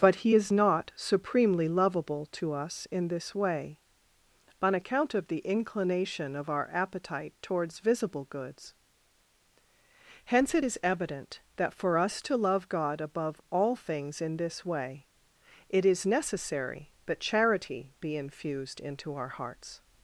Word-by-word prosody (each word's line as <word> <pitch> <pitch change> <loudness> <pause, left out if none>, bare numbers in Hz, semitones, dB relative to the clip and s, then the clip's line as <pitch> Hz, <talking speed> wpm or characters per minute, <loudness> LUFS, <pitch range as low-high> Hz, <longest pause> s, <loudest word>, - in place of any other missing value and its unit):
But 190 +3 +7
He 225 -1 +8
is 210 -2 +6
not 200 -5 +5
supremely 195 -4 +3
lovable 165 -4 +1
to 160 -4 -3
us 145 +4 -5
in 175 -2 -1
this 170 0 -4
way, 170 -7 -1 0.8
on 190 0 +5
account 255 - 0
of 195 - 0
the 160 -2 -3
inclination 185 -7 -1
of 145 +1 -6
our 145 -1 -1
appetite 185 0 -3
towards 170 -3 -2
visible 220 - +1
goods. 135 -1 -11 1.5
Hence 255 +5 +4
it 320 -5 +4
is 250 -4 0
evident 175 -7 -2 0.2
that - - 0
for 175 -3 +1
us 190 +6 +2
to 280 - 0
love 195 -4 +2
God 155 -4 -1
above 155 +1 -4
all 210 +7 +3
things 150 -5 -6
in 160 -1 -2
this 170 +1 -4
way, 135 -5 -5 0.6
it 190 0 +3
is 185 -1 +5
necessary 170 - -1
that - - -3
charity 215 - +2
be 155 -2 -3
infused 140 -1 -7
into 145 +1 -8
our 125 -2 -5
hearts. - - -10
175 Hz, 145 wpm, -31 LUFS, 150-195 Hz, 1.5 s, He